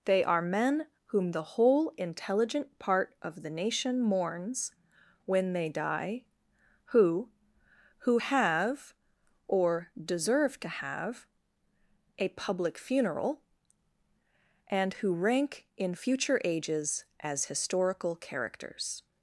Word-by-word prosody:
They 195 -1 +6
are 170 - +4
men 245 - +1 0.2
whom 190 -5 +1
the 160 -1 -3
whole 255 - +4
intelligent 225 - -2
part 190 -1 +1
of 160 - -9
the 155 - -7
nation 235 - 0
mourns 195 +3 -1 0.5
when 185 -1 +2
they 170 -3 -1
die; 190 - -3 0.6
who 210 -1 +5 0.7
who 245 -2 +4
have, 235 - +2 0.5
or 170 -3 +2
deserve 235 - +1
to - - -7
have, - - -6 0.9
a 190 -2 +1
public 180 -6 -3
funeral; 270 +3 0 1.3
and 190 -1 +1
who 200 -6 0
rank 245 +11 +1
in 185 -2 -1
future 260 +7 +1
ages 155 -3 -1
as 145 -2 -1
historical 185 +4 0
characters. 170 - -6
190 Hz, 105 wpm, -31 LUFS, 170-245 Hz, 1.3 s, They